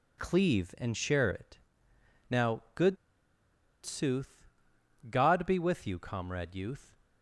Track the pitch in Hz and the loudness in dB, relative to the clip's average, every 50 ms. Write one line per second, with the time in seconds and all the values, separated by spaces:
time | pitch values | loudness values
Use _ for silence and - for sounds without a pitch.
0 | _ _ _ - - - - 180 196 180 123 98 87 - - - 123 120 110 - | _ _ _ -12 -6 0 2 4 4 4 4 2 0 -2 -8 -6 -4 -4 -2 -4
1 | - - 147 143 127 95 85 - - _ - - _ _ _ _ _ _ _ _ | 0 2 2 4 4 2 0 -4 -10 _ -20 -20 _ _ _ _ _ _ _ _
2 | _ _ _ _ _ _ 123 123 120 117 113 - - _ _ - 165 196 190 _ | _ _ _ _ _ _ 0 0 2 0 0 -4 -8 _ _ 2 2 2 2 _
3 | _ _ _ _ _ _ _ _ _ _ _ _ _ _ _ _ - - - - | _ _ _ _ _ _ _ _ _ _ _ _ _ _ _ _ -14 -12 -6 -2
4 | 160 139 127 135 135 - - _ - - _ _ _ _ _ _ _ _ _ _ | -2 0 0 -2 -4 -8 -18 _ -20 -20 _ _ _ _ _ _ _ _ _ _
5 | - 117 - 127 131 156 180 180 175 - 190 180 165 175 175 - - 104 92 85 | -18 -4 0 4 4 4 4 2 2 0 0 0 2 -2 -2 -2 -4 -6 -6 -6
6 | - - 110 95 90 90 90 90 87 85 92 95 95 107 139 - - - - _ | -8 -8 -8 -6 -6 -6 -6 -6 -6 -6 -8 -8 -8 -8 -8 -10 -14 -20 -20 _
7 | _ _ _ _ | _ _ _ _